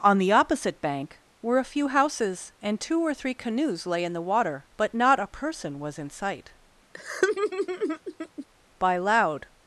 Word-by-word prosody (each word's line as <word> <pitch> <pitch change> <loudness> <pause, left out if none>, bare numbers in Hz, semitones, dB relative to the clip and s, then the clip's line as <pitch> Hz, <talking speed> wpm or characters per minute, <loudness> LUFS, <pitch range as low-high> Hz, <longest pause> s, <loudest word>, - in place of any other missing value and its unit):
On 200 -1 +8
the 190 0 +3
opposite 280 - +4
bank 145 +1 -5 0.2
were 245 +3 +3
a 260 - -5
few 290 -1 0
houses, 260 -9 +1
and 210 +1 -3
two 325 +1 0
or 315 -2 +1
three 260 -2 -4
canoes 235 - -2
lay 175 -1 -1
in 175 0 -3
the 170 0 -6
water, 185 - +1
but 215 +1 -1
not 255 +3 +6
a 200 - -3
person 190 - -7
was 150 +1 -9
in 145 -2 -9
sight. 195 +6 -7 2.2
By 185 -1 +3
loud 190 - +2
205 Hz, 160 wpm, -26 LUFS, 170-260 Hz, 2.2 s, On